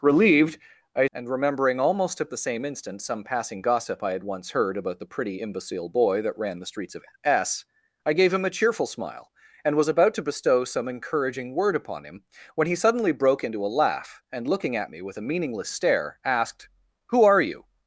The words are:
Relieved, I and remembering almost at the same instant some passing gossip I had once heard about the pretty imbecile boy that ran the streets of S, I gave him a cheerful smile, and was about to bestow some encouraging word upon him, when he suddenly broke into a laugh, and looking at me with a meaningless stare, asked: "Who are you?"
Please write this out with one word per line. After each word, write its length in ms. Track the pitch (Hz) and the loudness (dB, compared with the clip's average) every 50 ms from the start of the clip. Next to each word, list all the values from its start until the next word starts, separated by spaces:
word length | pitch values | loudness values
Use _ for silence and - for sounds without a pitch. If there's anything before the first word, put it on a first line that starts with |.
Relieved, 560 | - 143 143 165 220 208 156 147 156 160 156 - - - - _ _ _ _ | 4 6 6 6 6 6 6 6 4 2 0 -12 -20 -20 -20 _ _ _ _
I 100 | 131 135 135 _ | 0 0 0 _
and 160 | 127 123 120 | -6 -6 -6
remembering 500 | 131 127 139 143 139 131 135 131 127 131 | -4 0 0 -2 0 2 0 0 2 2
almost 400 | 131 156 190 202 185 170 - - | 2 2 2 2 -2 -2 -2 -6
at 80 | 151 - | -6 -6
the 80 | - | -6
same 300 | 117 - 139 120 113 131 | -6 -6 -4 -4 -4 -6
instant 340 | 147 139 - - 101 95 98 | -6 -8 -10 -12 -12 -12 -12
some 240 | - - 120 107 101 | -8 -8 -8 -8 -6
passing 380 | - 127 120 110 - 113 95 | -4 -4 -4 -4 -6 -10 -2
gossip 400 | 90 120 120 117 - - 95 - | 0 2 2 2 0 -4 -6 -4
I 100 | 110 98 | -2 -2
had 100 | 92 95 | -2 -2
once 280 | 95 101 95 92 90 - | -4 -6 -8 -8 -8 -4
heard 260 | - 135 110 95 95 | 0 0 0 0 0
about 220 | 101 90 95 90 _ | -2 -4 -4 -6 _
the 80 | 104 | -10
pretty 300 | _ - - 123 104 95 | _ -6 -6 -4 -4 -6
imbecile 540 | 90 110 107 95 92 - - 92 90 85 87 | -6 -8 -6 -8 -8 -8 -6 -6 -6 -6 -2
boy 340 | - 123 120 101 95 107 107 | 2 4 4 4 4 2 0
that 140 | 107 - | -2 -4
ran 200 | 95 107 101 90 | -2 -6 -6 -6
the 80 | 87 92 | -8 -12
streets 300 | - - 107 92 - - | -10 -8 -10 -10 -10 -12
of 80 | 82 - - _ _ - | -18 -18 -18 _ _ 0
S, 420 | 147 139 107 92 - - - - _ _ _ _ _ _ _ _ | 2 2 2 2 -2 -6 -8 -10 _ _ _ _ _ _ _ _
I 100 | 151 156 | -2 2
gave 200 | 170 185 180 185 | 4 4 4 4
him 120 | 190 185 | 2 -2
a 40 | 185 | -2
cheerful 380 | 185 - 214 233 220 - 135 | 0 2 0 0 2 0 -4
smile, 420 | - - - 95 76 - 62 - _ _ _ _ - _ - _ | -4 -4 -8 -10 -10 -10 -14 -18 _ _ _ _ -20 _ -4 _
and 120 | 151 147 | 2 2
was 120 | 151 151 | 4 2
about 280 | 156 147 160 175 220 214 | 4 4 4 4 4 4
to 80 | - 151 | 0 -6
bestow 400 | 147 139 - - 151 131 123 123 | -6 -8 -2 2 4 4 4 2
some 240 | - - 135 117 | 0 -4 -4 -4
encouraging 680 | 127 123 123 - - - 151 135 135 120 135 123 123 131 | -4 -8 -8 -8 -4 -4 -2 -2 -2 -4 -6 -10 -6 -4
word 220 | 160 196 208 175 | 0 0 0 0
upon 280 | 147 - - 92 73 73 | 0 -4 -6 -10 -10 -10
him, 200 | 73 85 101 _ _ _ - - - _ | -14 -18 -18 _ _ _ -20 -20 -8 _
when 100 | - 156 | -2 0
he 80 | 170 175 | 0 0
suddenly 380 | 170 - 220 233 247 220 185 | 2 2 2 2 4 0 0
broke 320 | 143 120 135 131 135 139 - | 0 4 4 4 4 4 -2
into 200 | 120 110 104 101 | -6 -4 -4 -4
a 60 | 101 | -2
laugh, 540 | 110 143 151 117 76 67 - - - - _ _ | 2 2 2 2 2 -2 -8 -14 -20 -20 _ _
and 160 | - 123 117 | -10 -6 -2
looking 280 | 135 190 190 - 147 123 | -2 -2 0 -2 -4 -2
at 140 | 107 98 - | -4 -4 -6
me 140 | 78 80 92 | -10 -12 -12
with 140 | 98 95 | -10 -10
a 120 | 107 107 123 | -8 -6 -4
meaningless 400 | 160 180 170 135 117 101 87 - | -4 -4 -4 -4 -6 -6 -8 -8
stare, 500 | - - - 165 127 87 76 76 - _ _ | -6 -2 2 2 2 2 0 -6 -12 _ _
asked: 420 | 135 127 117 117 - - _ - _ _ _ _ _ _ _ _ - | -2 0 0 0 -4 -6 _ -20 _ _ _ _ _ _ _ _ -2
"Who 140 | - 175 220 | 4 6 6
are 180 | 202 202 190 | 8 6 6
you?" 240 | 139 92 76 - - _ _ _ _ | 2 0 -4 -10 -16 _ _ _ _